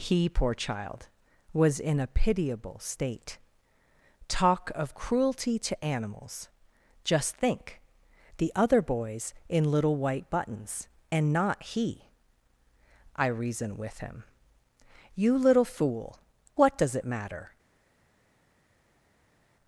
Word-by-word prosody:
He, 175 -2 +2
poor 125 -6 0
child, 100 -1 -6 0.4
was 155 -2 +4
in 150 -2 0
a 130 - -1
pitiable 145 - -2
state. 125 -5 -6 0.9
Talk 180 -1 +3
of 150 -5 -5
cruelty 245 -2 +1
to 155 - -4
animals! 115 -8 -6 0.5
Just - - +2
think: - - -2 0.6
the 165 - +1
other 235 +1 +6
boys 115 - -4 0.2
in 160 -3 +3
little 150 0 +3
white 135 -1 -2
buttons, 110 -12 -4 0.2
and 155 -2 +3
not 200 +5 +1
he! 225 -1 -3 1.1
I 130 - +2
reason 115 -3 -4
with 110 +1 -10
him: - - -12 0.9
"You 235 +7 +4
little 255 -2 +7
fool! 135 - -3 0.4
What 275 -1 +7
does 145 -6 +2
it 130 - -3
matter? 110 -5 -7
150 Hz, 110 wpm, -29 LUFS, 120-190 Hz, 1.1 s, little